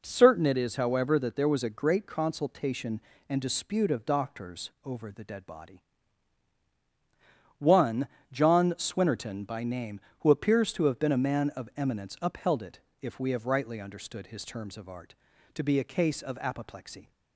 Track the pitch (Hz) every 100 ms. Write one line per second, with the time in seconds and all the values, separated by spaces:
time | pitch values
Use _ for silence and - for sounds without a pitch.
0 | - - 247 202 151 131 123 - 123 127
1 | 127 151 123 123 143 139 120 107 147 185
2 | - - 160 - 143 - 139 127 120 110
3 | _ _ _ 135 131 - - 214 202 123
4 | - 143 131 - 90 87 - _ 139 123
5 | 110 98 104 101 95 80 80 95 _ _
6 | _ _ _ _ _ _ _ _ _ _
7 | _ _ _ _ _ _ 143 185 127 113
8 | 139 _ _ 123 156 170 175 170 - -
9 | 175 113 110 98 101 113 120 123 113 101
10 | _ _ 156 143 - 226 220 - 151 123
11 | 151 131 135 143 143 143 113 - 135 110
12 | 98 - 170 - 185 139 92 - _ _
13 | 120 - 131 123 113 135 117 113 101 101
14 | - 110 95 107 - 117 104 107 92 90
15 | - - _ _ _ - 147 139 131 -
16 | 165 - 135 123 135 127 113 95 - 98
17 | - _ _